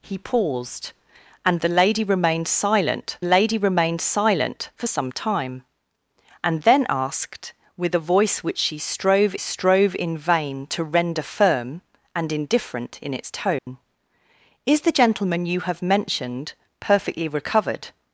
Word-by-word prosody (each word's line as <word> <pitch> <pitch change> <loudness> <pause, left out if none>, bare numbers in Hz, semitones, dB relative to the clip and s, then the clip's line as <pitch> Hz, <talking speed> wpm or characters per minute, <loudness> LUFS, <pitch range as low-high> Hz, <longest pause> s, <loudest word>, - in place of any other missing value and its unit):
He 195 - -8
paused, 160 - -3 0.5
and 175 -2 +2
the 170 - +1
lady 190 +6 +4
remained 170 -5 +1
silent 205 -4 +1
lady 195 +6 +4
remained 170 -5 +1
silent 210 -1 0
for 235 - -6
some 145 - -1
time, 130 - -4 0.8
and 160 -2 0
then 270 - +6
asked, 130 0 -3 0.2
with 175 0 -2
a 165 -3 0
voice 195 +2 +3
which - - -4
she 155 - 0
strove 195 +5 +2
strove 190 +1 +2
in 165 -2 -3
vain 150 -4 -1
to 165 - -3
render 165 0 0
firm 155 - 0 0.3
and 165 -2 -3
indifferent 150 - -3
in 140 - -7
its 130 - -7
tone, 135 -9 -4 0.9
"Is 300 +1 +4
the 330 -1 +2
gentleman 195 -8 +2
you 175 +1 -1
have 180 -1 -5
mentioned 150 -8 -1 0.2
perfectly 195 -5 +1
recovered?" 155 +8 -1
175 Hz, 135 wpm, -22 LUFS, 155-200 Hz, 0.9 s, then